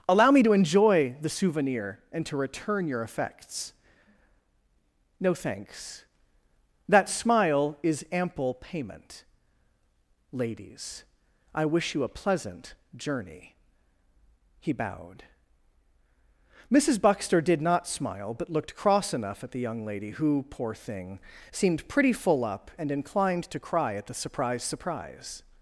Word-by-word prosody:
Allow 220 +8 +8
me 275 -2 +9
to 225 -2 +7
enjoy 190 - +6
the 160 - -2
souvenir 135 - -2
and 165 -1 -5
to 150 - -6
return 180 +7 -3
your 125 -5 -3
effects. 115 - -7 1.5
No 185 -1 +3
thanks; 100 -8 -9 0.8
that 205 -1 +8
smile 175 -9 +3
is 160 0 0
ample 170 -8 -2
payment. 135 - -12 1.1
Ladies, 115 -4 -8 0.5
I 155 0 0
wish 160 +1 +1
you - - -1
a - - -3
pleasant 140 - -4 0.2
journey.' - - -8 1.0
He - - -2
bowed. - - -9 1.5
Missus 285 +1 +5
Buxter 200 -4 +4
did 170 -3 +3
not 175 +2 +2
smile, 115 - -5
but 170 +8 -8
looked 155 -2 -4
cross 200 0 +3
enough 100 +1 -5
at 125 - -11
the 130 - -7
young 115 -2 -5
lady, 105 0 -8
who, 145 +1 0
poor 120 -6 -6
thing, 95 -2 -11 0.3
seemed 175 -6 0
pretty 285 -3 +4
full 165 - +1
up 95 -3 -6
and 150 -3 -4
inclined 175 +6 0
to - - -9
cry 160 - -1
at 100 - -9
the - - -12
surprise 120 0 -3
surprise. 125 - -7
155 Hz, 130 wpm, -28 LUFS, 120-190 Hz, 1.5 s, me